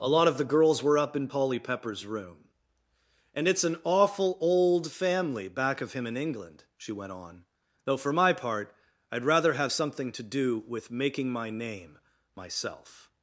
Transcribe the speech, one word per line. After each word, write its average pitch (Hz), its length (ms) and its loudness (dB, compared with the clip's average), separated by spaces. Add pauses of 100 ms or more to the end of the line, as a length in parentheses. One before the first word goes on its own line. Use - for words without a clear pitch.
A 127 60 0
lot 165 180 6
of 139 120 2
the 147 60 0
girls 156 360 4
were 147 160 4
up 147 180 0
in 139 120 -2
Polly 135 340 -2
Pepper's 107 480 -6
room. 95 380 -10 (880)
"And 151 140 0
it's 190 160 2
an 170 180 -2
awful 190 560 2
old 175 540 4
family 175 560 -2
back 131 320 -2
of 120 140 -8
him 127 120 -4
in 117 140 -6
England," 104 460 -8 (120)
she - 160 -10
went 98 200 -8
on, 87 320 -14 (400)
"though 135 120 0
for 143 160 -2
my 180 220 4
part, 107 400 -6 (360)
I'd 120 140 -6
rather 160 300 4
have 135 180 -2
something 139 400 -4
to 117 140 -12
do 120 420 -2
with 117 240 -8
making 135 400 -2
my 117 200 -4
name 104 500 -10 (340)
myself." - 760 -10 (140)